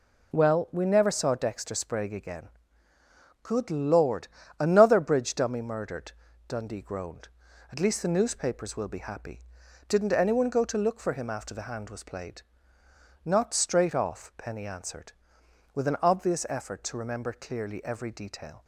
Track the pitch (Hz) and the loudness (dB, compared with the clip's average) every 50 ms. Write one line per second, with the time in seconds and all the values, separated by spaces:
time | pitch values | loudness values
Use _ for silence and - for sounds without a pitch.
0 | _ _ _ _ _ _ - 156 156 151 156 170 - - - 175 180 185 196 208 | _ _ _ _ _ _ 2 4 6 6 6 4 2 -2 -2 -2 0 4 6 6
1 | 208 208 - - - 143 127 117 - 113 107 - - - 110 - - - 120 110 | 6 4 0 0 0 0 2 2 0 -2 -2 -4 -10 -8 -6 -8 -6 -4 -4 -4
2 | 107 101 107 98 - 92 87 82 - - _ _ _ _ _ _ _ _ _ _ | -2 -4 -6 -8 -10 -10 -12 -12 -14 -18 _ _ _ _ _ _ _ _ _ _
3 | _ _ _ _ _ _ _ _ _ - 226 247 240 - 165 147 143 143 160 170 | _ _ _ _ _ _ _ _ _ -2 -2 -2 -2 -2 -4 -2 4 6 6 6
4 | 156 131 110 90 - - _ - - - - _ 147 160 180 202 220 226 240 190 | 6 4 0 -4 -6 -12 _ -20 -20 -20 -4 _ 2 6 10 10 10 10 8 4
5 | 147 - 156 131 120 - - - 131 117 123 117 117 117 113 110 107 - 90 80 | 4 4 2 2 2 -2 -2 -2 -2 0 -2 -4 -6 -6 -6 -6 -6 -6 -8 -10
6 | - - - - _ - - _ _ - 127 117 113 104 110 101 - - 101 95 | -10 -14 -20 -20 _ -20 -20 _ _ -8 -8 -8 -6 -8 -10 -10 -8 -6 -6 -6
7 | 92 85 82 87 - - _ _ _ - - - - _ - 135 175 220 214 - | -6 -8 -10 -14 -20 -20 _ _ _ -20 -20 -20 -20 _ -6 -2 0 0 0 0
8 | - 175 170 180 220 233 - - - 131 113 - 113 101 - 107 104 95 101 90 | -2 0 2 2 2 0 -2 -4 -4 -4 -4 -4 -10 -10 -6 -8 -6 -6 -8 -10
9 | - - 101 - - 85 65 - - - - - - - - - - _ 202 208 | -8 -10 -12 -10 -12 -14 -16 -16 -20 -20 -20 -20 -20 -20 -20 -20 -4 _ 0 2
10 | 202 208 185 123 180 202 226 247 247 247 240 240 233 - - 208 202 220 - - | 2 2 2 4 4 4 2 2 0 2 2 0 0 0 -2 0 0 0 -2 -2
11 | - 180 135 135 123 117 110 107 - - 107 107 101 120 120 110 104 101 104 98 | -4 -4 -4 -4 -6 -6 -8 -8 -8 -12 -12 -12 -10 -10 -10 -10 -10 -12 -14 -16
12 | - - - 92 90 87 - - _ _ _ _ _ _ _ _ _ - _ _ | -14 -12 -12 -10 -12 -12 -14 -18 _ _ _ _ _ _ _ _ _ -20 _ _
13 | - _ _ _ _ 160 185 214 233 - - - - - - 175 180 175 - 135 | -20 _ _ _ _ 0 0 0 0 0 -2 -4 -2 2 4 4 4 4 2 0
14 | 107 87 80 - - - _ - - 117 110 107 101 101 95 90 - - - - | -2 -2 -4 -10 -18 -20 _ -14 -12 -10 -8 -8 -8 -8 -10 -10 -12 -12 -14 -14
15 | - - _ _ _ _ _ _ _ _ _ _ _ _ _ 143 131 143 143 - | -18 -20 _ _ _ _ _ _ _ _ _ _ _ _ _ -4 -2 -2 -2 2
16 | - 175 185 185 - 185 175 156 - - 139 127 - - 98 - - - - 120 | 4 4 4 4 2 -2 -2 -2 -4 -6 -6 -8 -6 -8 -12 -10 -10 -10 -8 -8
17 | 113 117 120 120 117 120 117 _ - - 127 117 107 104 104 - - 120 120 110 | -6 -6 -6 -6 -6 -8 -8 _ -12 -10 -8 -6 -6 -6 -8 -8 -8 -8 -8 -6
18 | 123 117 104 - 104 98 - - 90 76 - - _ | -8 -10 -10 -10 -12 -12 -12 -14 -14 -16 -18 -20 _